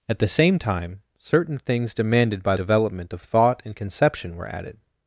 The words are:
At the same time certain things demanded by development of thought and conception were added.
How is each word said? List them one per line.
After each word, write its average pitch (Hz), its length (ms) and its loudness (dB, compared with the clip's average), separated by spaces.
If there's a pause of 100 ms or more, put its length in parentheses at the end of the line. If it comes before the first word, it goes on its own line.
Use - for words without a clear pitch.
At 113 100 -2
the 110 80 2
same 175 320 2
time 92 420 -4 (160)
certain 156 400 -2
things 120 360 -2
demanded 110 480 2
by 95 160 2
development 95 580 0
of - 100 -12
thought 117 420 2
and 107 100 -12
conception 98 600 -2
were 87 120 -10
added. - 300 -12 (280)